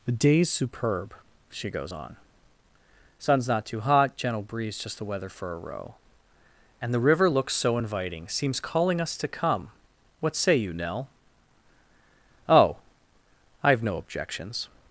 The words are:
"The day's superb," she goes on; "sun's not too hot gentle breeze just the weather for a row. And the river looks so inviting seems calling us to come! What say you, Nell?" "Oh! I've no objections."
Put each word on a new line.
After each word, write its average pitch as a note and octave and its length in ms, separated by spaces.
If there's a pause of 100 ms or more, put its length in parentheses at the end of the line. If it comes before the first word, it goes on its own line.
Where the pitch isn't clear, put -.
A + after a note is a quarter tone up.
"The B2+ 60
day's D3 380
superb," G#2+ 640 (360)
she - 200
goes D2+ 240
on; D2 260 (1000)
"sun's C3+ 300
not A2+ 180
too A2 160
hot C#3 340
gentle A2+ 260
breeze A2 360
just - 200
the G#2+ 80
weather G2 240
for F2+ 240
a E2 40
row. - 380 (840)
And A#2+ 120
the A#2+ 60
river D#3 300
looks C3 280
so A#2+ 220
inviting F#2 520
seems - 320
calling E3+ 400
us - 160
to D3 120
come! B2 400 (520)
What D#3 160
say F3 200
you, G2 160
Nell?" E2+ 360 (1400)
"Oh! G#2+ 280 (840)
I've C3 200
no G2 140
objections." - 720 (220)